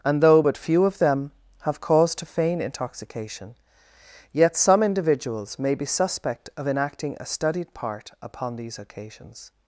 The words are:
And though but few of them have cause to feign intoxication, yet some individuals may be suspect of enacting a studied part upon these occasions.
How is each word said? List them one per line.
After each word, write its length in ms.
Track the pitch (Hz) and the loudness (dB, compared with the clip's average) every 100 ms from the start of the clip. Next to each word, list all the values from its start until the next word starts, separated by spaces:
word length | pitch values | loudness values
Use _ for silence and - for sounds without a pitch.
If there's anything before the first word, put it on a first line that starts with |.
And 180 | 143 147 | 0 4
though 200 | 160 160 | 8 8
but 180 | 147 - | 6 -2
few 280 | - 165 | 0 2
of 140 | 196 190 | 2 2
them 320 | 156 139 139 _ _ _ | 0 2 -4 _ _ _
have 180 | 151 147 | -6 -6
cause 340 | - 156 170 - | 2 4 4 0
to 80 | |
feign 360 | 160 - 165 175 | -8 -4 -2 -2
intoxication, 920 | 113 - 123 - - 120 107 - 98 117 _ _ _ _ - - _ | -6 -6 -10 -10 -12 -12 -12 -12 -16 -18 _ _ _ _ -20 -20 _
yet 240 | 147 165 | 2 2
some 280 | - - 196 | 4 4 4
individuals 760 | 214 196 160 143 127 110 101 - | 4 2 2 0 -2 -8 -8 -4
may 160 | 139 | -2
be 100 | 139 | -2
suspect 640 | 143 - 185 - 139 120 - - | -4 -2 -2 -2 -6 -8 -12 -8
of 100 | 139 | -4
enacting 500 | 139 143 - 147 - | -2 -4 -6 -10 -10
a 60 | |
studied 480 | - - 156 175 170 | -12 -4 -2 -2 -8
part 400 | - 117 107 - _ | -8 -8 -8 -14 _
upon 340 | 117 - 123 117 | -18 -10 -8 -8
these 220 | 117 - | -12 -14
occasions. 720 | 104 - 107 - 110 113 - _ | -14 -14 -14 -16 -20 -20 -20 _